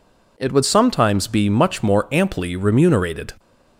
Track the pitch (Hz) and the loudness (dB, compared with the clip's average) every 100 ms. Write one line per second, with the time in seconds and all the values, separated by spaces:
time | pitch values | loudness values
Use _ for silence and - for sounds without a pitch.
0 | _ _ _ _ 131 135 131 202 247 185 | _ _ _ _ -2 0 2 2 2 2
1 | 110 101 - 110 101 104 185 - 107 101 | 2 2 0 0 0 2 0 -2 0 0
2 | - 151 190 - 90 90 104 113 175 117 | 0 -2 -2 -4 -6 -2 0 2 2 2
3 | 87 80 82 - _ _ _ | -2 -8 -12 -18 _ _ _